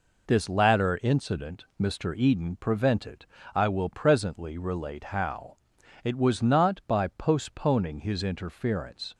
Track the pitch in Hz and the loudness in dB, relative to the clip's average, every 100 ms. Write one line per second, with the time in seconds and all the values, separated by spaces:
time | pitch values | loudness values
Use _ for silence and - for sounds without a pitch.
0 | _ _ - 117 - 95 104 110 95 87 | _ _ 0 0 2 4 4 6 2 0
1 | 117 139 - 85 73 87 - - 98 - | 2 0 0 -6 -6 -12 -18 -4 -4 -2
2 | 92 82 131 104 85 92 - 107 131 113 | -6 2 2 2 -2 -4 -4 0 2 2
3 | - - - - - 98 104 95 92 - | -2 -18 -20 -20 -6 0 0 0 -4 0
4 | 147 139 98 78 82 82 90 90 76 73 | 4 4 2 -6 -8 -6 -4 -4 -6 -10
5 | - 98 87 - - - _ _ - - | -6 -4 -4 -6 -14 -20 _ _ -20 -8
6 | 120 123 127 110 113 147 180 196 - 107 | -6 2 2 2 4 4 4 0 -2 0
7 | 92 - - 156 - - 151 127 85 73 | 0 -2 0 0 -2 -4 0 2 0 -4
8 | 92 95 95 87 90 - 120 101 64 - | -4 -2 -2 -4 -8 -4 -2 -2 -4 -14
9 | - | -16